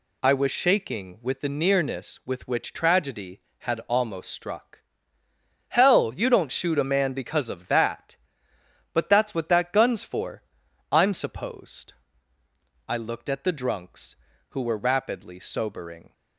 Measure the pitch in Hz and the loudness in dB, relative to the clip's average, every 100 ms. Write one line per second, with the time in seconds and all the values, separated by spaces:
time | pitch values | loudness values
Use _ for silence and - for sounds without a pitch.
0 | _ _ 131 139 139 - 175 202 - 110 | _ _ 2 2 0 0 0 0 -2 -8
1 | 92 95 120 - 143 143 175 196 147 90 | -8 -6 -4 -2 -4 0 2 2 0 -4
2 | - - - 127 - 120 - - 165 180 | -8 -12 -6 -6 -2 -4 -4 -2 2 2
3 | 143 110 92 90 _ _ - 113 - 120 | 0 -8 -12 -14 _ _ -6 -6 0 0
4 | 120 95 - - 107 87 _ - _ _ | 0 -6 -8 -8 -8 -10 _ -20 _ _
5 | _ _ _ _ _ _ _ - 269 214 | _ _ _ _ _ _ _ 4 8 6
6 | 117 127 240 233 143 - 175 151 135 139 | 4 -2 4 4 2 -2 0 0 2 0
7 | 135 131 123 160 117 90 90 147 135 82 | 0 -2 -2 -2 -2 -8 0 2 2 -4
8 | - - _ _ _ _ _ _ _ 165 | -16 -20 _ _ _ _ _ _ _ -4
9 | - 202 208 170 156 175 175 208 240 233 | 4 4 4 -4 2 0 2 2 4 2
10 | - 117 92 101 _ _ _ _ _ 147 | -4 -4 -6 -10 _ _ _ _ _ 2
11 | 196 190 135 - 104 - - - - _ | 2 0 -4 -6 -10 -10 -14 -16 -16 _
12 | _ _ _ _ _ _ _ _ - 120 | _ _ _ _ _ _ _ _ -6 -6
13 | 110 117 - 135 180 151 123 101 90 - | -4 -6 -4 -2 -2 -2 -2 -4 -8 -14
14 | - - _ _ _ 139 117 107 123 135 | -14 -16 _ _ _ -6 -2 0 0 0
15 | - 95 92 90 - - 107 101 85 85 | -2 -10 -10 -10 -6 -4 -4 -6 -12 -12
16 | - _ _ | -18 _ _